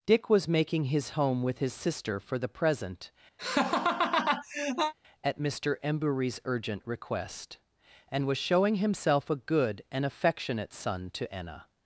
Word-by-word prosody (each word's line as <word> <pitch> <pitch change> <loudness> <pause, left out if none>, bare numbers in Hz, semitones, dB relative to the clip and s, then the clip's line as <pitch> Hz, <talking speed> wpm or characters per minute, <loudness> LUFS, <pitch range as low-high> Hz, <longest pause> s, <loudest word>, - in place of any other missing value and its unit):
Dick 225 +1 +5
was 205 -5 +6
making 160 -1 +2
his 140 -1 0
home 135 -4 +1
with 125 0 -1
his 130 -3 -1
sister 110 - -3
for 130 +5 -4
the 125 - -2
present, 120 - -2 2.1
at 140 0 -1
Mister 145 0 -1
Embury's 145 -4 0
urgent 110 -6 -3
request, 120 0 -6 0.5
and 135 0 -1
was 135 -1 +1
showing 190 +8 +4
himself 180 -9 +2
a 155 - +1
good 125 - 0
and 135 0 -1
affectionate 135 -5 0
son 90 -2 -5
to - - -6
Enna. 85 -6 -10
140 Hz, 135 wpm, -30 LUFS, 120-155 Hz, 2.1 s, was